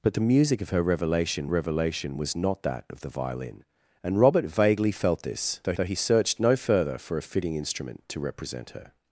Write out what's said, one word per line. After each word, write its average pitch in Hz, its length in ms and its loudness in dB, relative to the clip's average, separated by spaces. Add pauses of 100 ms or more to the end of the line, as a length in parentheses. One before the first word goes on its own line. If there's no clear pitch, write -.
But 107 120 4
the 107 60 0
music 131 400 4
of 90 80 -8
her 90 120 2
revelation 85 680 0
revelation 80 720 -2
was 73 180 -4
not 95 280 -2
that 64 260 -4
of - 120 -14
the 71 80 -10
violin; 64 540 -8 (400)
and 95 160 0
Robert 139 260 6
vaguely 107 460 4
felt 87 320 0
this, - 400 -6
though 92 120 -2
though 90 100 -2
he 92 120 -4
searched - 440 0
no 120 160 4
further 82 420 0
for 80 200 -6
a 76 40 -4
fitting 87 340 -4
instrument 71 540 -8
to 78 100 -8
represent 65 520 -8
her. - 200 -16 (200)